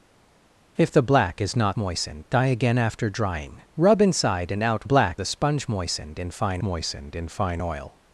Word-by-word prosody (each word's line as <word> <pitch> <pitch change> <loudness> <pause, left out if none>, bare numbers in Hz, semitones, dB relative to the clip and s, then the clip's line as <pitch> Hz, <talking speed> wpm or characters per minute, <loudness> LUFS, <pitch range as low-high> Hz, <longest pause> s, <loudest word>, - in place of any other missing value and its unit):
If 165 -1 +3
the 155 - +6
black 140 -5 +3
is 100 +4 -2
not 105 -2 +1
moistened, 85 -6 -4
dye 130 +1 +3
again 125 -1 +2
after 115 -1 0
drying. 90 -8 -5
Rub 205 +6 +6
inside 100 - +2
and 100 +3 -2
out 110 -2 0
black 120 -9 +2
a - - -4
sponge 145 +6 -1
moistened 85 -6 -4
in 90 -1 -7
fine 95 -3 -4
moistened 80 -6 -5
in 85 -1 -7
fine 90 0 -4
oil. 80 -5 -8
100 Hz, 175 wpm, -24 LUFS, 85-125 Hz, -, the